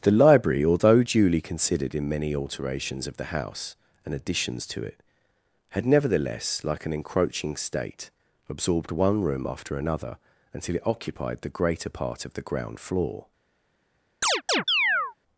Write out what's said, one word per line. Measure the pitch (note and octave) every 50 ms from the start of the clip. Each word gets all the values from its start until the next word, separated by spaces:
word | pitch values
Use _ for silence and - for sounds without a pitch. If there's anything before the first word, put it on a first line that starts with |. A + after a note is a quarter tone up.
| -
The | G2+
library, | G#2 A2+ C#3 D#3 D3+ B2+ G#2+ D#2+ C2 C#2 C#2+
although | E2 F2 F2+ - G#2+ A2+ B2
duly | B2 - - A2+ G#2 F2+ E2+ D#2+
considered | - - F2 D#2+ - - F2+ D2+ C2+ B1+ -
in | D2 C#2+
many | D2 D2+ D2+ D2+ D2+ D2
alterations | C#2+ C#2 C#2 - - C#2 C2 C2+ C#2 - - C2 C2+ C2+
of | C#2 -
the | - C2+ - E2+
house | D2+ B1 G1+ - - - - - _ _ _ _ _ _
and | - D2+
additions | C2+ - - E2+ - - - B1 A#1+ -
to | - - - A1
it, | G1+ - _ _ _ _ _ _ _ _ _ _ _ _ _ _ _
had | - F#2+ A2
nevertheless, | B2 C#3+ D3 D3 B2+ F#2+ D#2+ C#2+ B1 A1+ A1+ - - - - -
like | D2+ D2+ - -
an | D#2+ D#2
encroaching | D2+ D2 - - F#2+ F2+ D2 - - - D#2 D2
state, | - - - - C#2+ A#1+ G1+ - - - - _ _ _ _ _ _ _
absorbed | - D2 D2 - - F2 E2+ - -
one | E2+ D#2+ F#2 G2 G#2 G#2+ F#2+
room | D#2 C#2 C2 C2
after | B1 C2 - - - C#2+
another | C#2 D2 E2 D#2+ D#2 - A#1 A1+ - _ _ _ _ _ _
until | - D2+ - - E2+
it | F2 -
occupied | - A2 - - - - - C#2 A#1+ B1 -
the | - C#2+ - -
greater | F2+ E2+ E2 - - -
part | - - C2+ B1 A#1 - -
of | C2
the | _ -
ground | - - D2+ C2 A#1+ G#1+ A1 -
floor. | - - F#2 F2+ E2+ A#1+ G1+ G1+ - _ _ _ _ _ _ _ _ _ _ _ _ _ _ _ _ _ _ _ - - D5+ F4+ - - - - - - C6+ C6+ C6+ A#5 - - C6+ B5 A5+ _ _ _ _